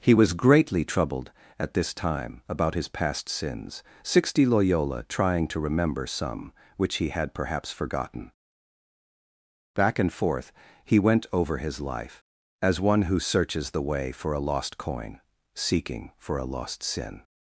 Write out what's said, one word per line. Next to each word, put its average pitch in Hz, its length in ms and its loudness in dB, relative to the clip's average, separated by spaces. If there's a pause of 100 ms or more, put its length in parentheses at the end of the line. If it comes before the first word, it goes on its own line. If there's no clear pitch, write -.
He 123 140 8
was 104 180 8
greatly 123 540 4
troubled 67 440 -2 (300)
at - 140 -4
this 87 200 0
time 62 540 -4
about 80 260 0
his 78 140 -2
past - 400 -4
sins, 58 560 -8 (180)
sixty - 440 2
LOYOLA 85 640 2
trying 90 400 2
to 80 100 -4
remember 76 480 -2
some 55 460 -8 (240)
which 95 180 0
he 80 140 -2
had 78 240 -4
perhaps 73 360 -6
forgotten. 65 600 -6 (1400)
Back 101 240 2
and 90 120 2
forth 71 420 -2 (320)
he 107 140 6
went 110 340 4
over 80 240 0
his 73 240 -6
life, 60 420 -8 (380)
as 92 180 2
one 104 240 4
who 87 160 2
searches 82 520 -2
the 78 100 -2
way 69 320 -2
for - 180 -4
a 73 80 -2
lost 71 380 -4
coin, 57 420 -8 (340)
seeking - 640 -4
for 73 200 -6
a 65 80 -4
lost 64 360 -8
sin. 53 400 -8 (260)